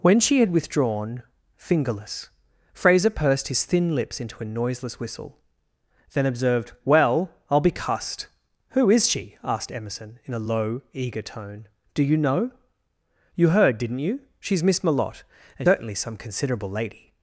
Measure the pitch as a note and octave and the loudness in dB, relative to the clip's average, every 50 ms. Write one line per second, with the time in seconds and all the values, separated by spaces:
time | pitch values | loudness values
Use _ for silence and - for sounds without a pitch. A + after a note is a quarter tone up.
0 | - F3+ G3+ A#3 A3 - C#4+ C4+ A#3+ F#3 E3+ E3 - - - D3+ C3+ A#2 G#2+ G#2 | 6 6 4 4 4 4 4 4 4 4 2 0 -2 0 -2 0 0 0 -2 -4
1 | G#2+ A2 A#2+ B2 - _ _ _ _ _ _ _ - - F3 D#3+ C3+ A#2 A2 G#2 | -6 -6 -8 -12 -14 _ _ _ _ _ _ _ -2 0 0 2 2 0 -4 -4
2 | G#2+ - - - - - _ _ _ _ _ _ _ _ _ - - F3+ F3+ F3+ | -8 -12 -14 -14 -14 -18 _ _ _ _ _ _ _ _ _ 2 4 4 4 6
3 | F3 A3 G#3+ - D#3 C#3 C3+ C3+ - - B2+ - - - - F3 F3 E3+ D#3+ C3+ | 4 2 0 2 2 2 2 2 -2 -6 -6 -6 -2 0 0 0 2 2 0 -2
4 | A2+ - - - B2 A2+ - - A2+ G#2+ A2 A#2 A#2+ B2 B2+ - - A#2+ - - | -2 -4 -8 -10 -10 -10 -8 -10 -10 -6 -4 -2 -2 -2 -2 -4 -8 -10 -8 -8
5 | A#2 A2 - - A2+ - - _ _ _ _ _ _ _ _ _ _ _ _ _ | -10 -10 -8 -12 -14 -14 -16 _ _ _ _ _ _ _ _ _ _ _ _ _
6 | _ _ - D3 C3+ C3+ B2 A#2 C3 B2 B2 A#2+ A2+ - - _ _ B2+ D3 D#3+ | _ _ -2 0 0 0 0 0 2 2 2 2 -2 -6 -16 _ _ 4 4 6
7 | D3 A#2+ B2 D#3+ F#3 F3+ _ _ _ _ C#3+ D3 D3 F3 - - - - A#2 - | 6 4 2 0 -2 -4 _ _ _ _ 0 2 2 2 0 0 -4 -4 -4 -4
8 | - - - - - _ _ _ _ _ _ _ _ _ - C4 C4 F#3+ A3 A#3+ | -6 -10 -12 -12 -16 _ _ _ _ _ _ _ _ _ 0 2 4 6 4 4
9 | - - - G#2+ F#2 G#2+ - _ - - A#2 A2 - - D#3 A#2 G#2+ G#2 - - | 2 0 -2 -4 -6 -10 -18 _ -4 -4 -4 -4 -4 -8 -10 -10 -8 -10 -12 -12
10 | A2 G#2+ A#2 - _ - B2 A2+ A2 A2 A2+ A2+ A2 A2 A#2 C3 _ _ _ C3+ | -14 -16 -18 -18 _ -8 -6 -6 -4 -2 -2 -2 -2 -2 -4 -6 _ _ _ -8
11 | B2+ B2 G2+ A2 G#2 - - A2+ G#2 G2+ G#2 G#2 A2 _ _ _ _ _ _ - | -8 -6 -6 -8 -10 -10 -12 -12 -12 -12 -14 -16 -18 _ _ _ _ _ _ 0
12 | C#3+ C#3 D3+ D#3 D3+ C3+ C3+ E3 A3+ B3+ _ _ _ _ _ _ _ _ _ _ | 2 2 2 2 2 0 0 0 -2 -4 _ _ _ _ _ _ _ _ _ _
13 | _ _ _ _ _ _ _ - E3+ D#3+ E3+ G#3 G3+ C#3+ A#2 G#2+ B2 A2+ B2 C3 | _ _ _ _ _ _ _ 2 2 4 6 6 4 4 4 0 -4 -4 -4 -4
14 | C#3+ F3 B3+ C#4+ _ _ _ _ - - G3+ E3+ D#3 F#3+ F3+ - - E3+ D3 C3 | -2 -4 -4 -4 _ _ _ _ -4 -2 -2 2 2 2 0 2 0 0 0 0
15 | G#2 - - - - _ _ _ - - _ - - F3 F#3 - - A2+ G2+ - | -2 -2 -6 -14 -20 _ _ _ -20 -20 _ 0 2 2 2 2 0 -8 -8 -8
16 | - A#2 A2+ G#2+ - A2+ G2+ - - C3 B2+ G#2 G2+ F#2+ G2 G#2+ A#2 G#2 - - | -8 -8 -10 -10 -12 -12 -6 -4 -2 -2 -2 -4 -4 -6 -4 -4 -6 -6 -8 -16
17 | _ _ _ _ | _ _ _ _